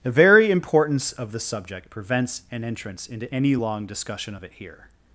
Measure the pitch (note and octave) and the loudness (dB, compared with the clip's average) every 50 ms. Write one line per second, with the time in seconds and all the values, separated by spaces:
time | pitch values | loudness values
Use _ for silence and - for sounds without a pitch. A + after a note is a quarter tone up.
0 | - B2+ A#2 C3+ E3+ F#3+ G3+ A3 A3 G#3+ F#3+ F3+ - - - D#3 D3+ D3+ C#3+ C3+ | -4 2 6 6 8 10 10 8 8 6 2 0 0 2 4 4 4 4 0 -2
1 | - - - - A#2+ G#2 A2 A2+ - - - G#2 F2 - G2 F#2 - - - A2 | -2 -4 -8 -8 -10 -8 -8 -8 -8 -6 -8 -8 -8 -10 -14 -14 -14 -14 -16 -14
2 | G2+ F#2+ B2+ B2 B2+ B2 - - _ _ A#2+ A#2 A2+ A#2 A2+ - - G#2+ F#2 - | -4 -2 0 0 0 -2 -6 -12 _ _ -10 -8 -8 -8 -8 -8 -10 -12 -12 -12
3 | - - A#2+ A2 A#2 - C3+ C3 C#3 C#3 C3+ B2+ A2+ A2 G#2+ G#2+ G#2 G2 G2+ - | -14 -14 -10 -10 -10 -6 -2 0 2 2 2 2 0 -2 -4 -6 -6 -8 -8 -10
4 | - - G#2 G2+ - A2+ G2+ F#2+ F#2 F2+ _ - G2+ F2 D2+ _ - _ _ _ | -8 -8 -10 -10 -10 -12 -12 -14 -16 -18 _ -18 -18 -18 -18 _ -20 _ _ _
5 | _ _ | _ _